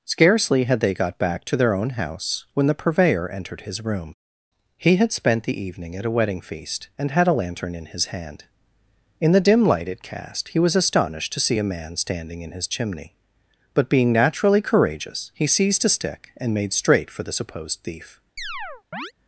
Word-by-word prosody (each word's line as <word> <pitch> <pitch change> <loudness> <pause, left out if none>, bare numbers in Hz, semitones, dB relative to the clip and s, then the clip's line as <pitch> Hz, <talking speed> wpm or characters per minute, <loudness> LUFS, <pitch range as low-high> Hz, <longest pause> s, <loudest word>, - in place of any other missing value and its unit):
Scarcely 165 - +5
had 125 -1 +1
they 100 -4 +1
got 90 -1 -4
back 85 -1 -2
to - - -1
their 120 -4 +3
own 105 +7 -2
house 80 - -4
when 140 0 +2
the 150 - +2
purveyor 160 - +2
entered 95 -2 -10
his 105 +1 -8
room. 95 -8 -5 0.6
He 175 +2 +5
had 225 +4 +2
spent 115 - +1
the 100 - -4
evening 90 -3 -10
at 100 - -8
a 115 - -1
wedding 105 -6 0
feast, - - -8
and 145 0 -4
had 175 +4 +3
a 175 - +5
lantern 90 - -5
in 80 -2 -12
his 85 +1 -1
hand. 80 -5 -12 0.7
In 160 - +3
the 195 +2 +7
dim 215 +4 +6
light 85 - +2
it 90 - -8
cast - - -8
he - - -1
was 175 +1 +3
astonished 80 - +1
to 145 - -4
see 125 -5 +2
a 105 -1 -1
man 85 -2 -9
standing 85 -2 -4
in 80 -2 -12
his 90 0 -4
chimney, 100 - -6 0.6
but 125 - +1
being 125 -4 +4
naturally 200 - +4
courageous 75 - 0
he 155 - -1
seized 195 +7 +4
a 220 - +4
stick - - -1
and 120 -3 -3
made 100 -2 -3
straight - - +3
for - - -9
the - - -10
supposed - - -5
thief. 80 -1 -13
110 Hz, 195 wpm, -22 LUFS, -, 0.7 s, the